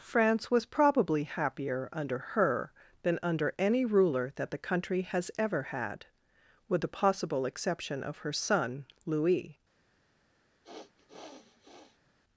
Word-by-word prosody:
France 225 -2 +3
was 240 -2 +3
probably 240 - +4
happier 135 -4 -3
under 145 -6 -3
her 125 - 0 0.3
than 170 -1 +1
under 165 -3 0
any 230 +7 +3
ruler 170 - +3
that - - -5
the 145 - -6
country 180 +2 -2
has 180 -1 -3
ever 215 -9 0
had - - -6 0.6
with - - +2
the - - -2
possible 190 -8 +1
exception 145 0 -3
of 145 +1 -8
her 150 - -5
son 140 - 0 0.2
Louis. 160 -1 0
170 Hz, 115 wpm, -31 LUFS, 145-195 Hz, 0.6 s, probably